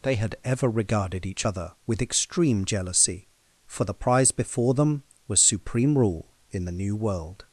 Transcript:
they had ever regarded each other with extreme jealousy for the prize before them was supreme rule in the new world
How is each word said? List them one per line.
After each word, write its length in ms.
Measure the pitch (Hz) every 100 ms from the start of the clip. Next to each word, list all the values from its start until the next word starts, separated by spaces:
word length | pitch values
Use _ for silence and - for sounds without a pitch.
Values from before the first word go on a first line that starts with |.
they 120 | 135
had 200 | 120 110 -
ever 260 | 123 131 127
regarded 560 | 113 101 107 98 92
each 200 | 92 92
other 300 | 113 95 85 _
with 160 | - 110
extreme 640 | 127 - - - 160 104
jealousy 640 | 95 104 92 90 - 87 _ _ _ _
for 200 | - -
the 80 | 104
prize 380 | 98 - 127 131
before 420 | - 120 - 120
them 300 | 135 151 147 _ _ -
was 140 | 104
supreme 560 | - 104 - 117 135 143
rule 340 | 110 82 - _ _
in 140 | 101
the 60 | 90
new 240 | 87 98
world 500 | 107 107 92 80 98 -